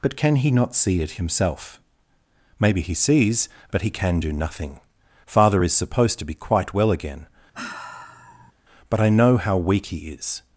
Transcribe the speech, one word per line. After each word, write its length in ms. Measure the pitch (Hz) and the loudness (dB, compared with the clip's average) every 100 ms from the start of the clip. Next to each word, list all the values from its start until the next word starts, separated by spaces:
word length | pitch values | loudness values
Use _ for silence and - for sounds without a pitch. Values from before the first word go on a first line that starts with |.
But 160 | 139 139 | -4 0
can 200 | 151 143 | 2 2
he 140 | 143 | 2
not 240 | 123 123 | 2 2
see 260 | - 101 90 | 0 0 0
it 200 | 78 - | -2 -4
himself?'''" 580 | 82 - 90 71 - - _ _ _ _ _ _ _ _ | -6 0 -2 -2 -14 -20 _ _ _ _ _ _ _ _
Maybe 220 | 107 95 | 0 2
he 120 | 82 | -4
sees, 560 | 85 - 151 107 113 - - - | -2 2 4 2 0 -6 -10 -6
but 100 | 98 | -4
he 80 | 113 | -2
can 300 | - 92 85 | -2 0 0
do 160 | 80 | -2
nothing. 460 | 73 80 - 73 69 _ _ _ _ - | -4 -6 -6 -12 -12 _ _ _ _ -2
Father 380 | 110 107 98 | 4 4 4
is 120 | 87 | 2
supposed 440 | - - - 120 - | 0 -2 0 0 -2
to 40 | |
be 100 | 76 | -8
quite 380 | 76 - 107 - | -10 -2 -2 0
well 180 | 101 110 | 0 0
again, 360 | 87 76 71 76 _ _ - - - - - - - - - - _ _ _ _ | 0 -4 -12 -18 _ _ -16 -14 -14 -16 -18 -20 -20 -20 -20 -20 _ _ _ _
but 100 | 107 | 2
I 80 | 110 | 4
know 300 | 107 120 123 | 6 6 4
how 180 | 90 95 | 2 0
weak 300 | 87 98 - | 2 0 -2
he 260 | 82 80 | -10 -10
is. 300 | 71 - - _ | -12 -12 -12 _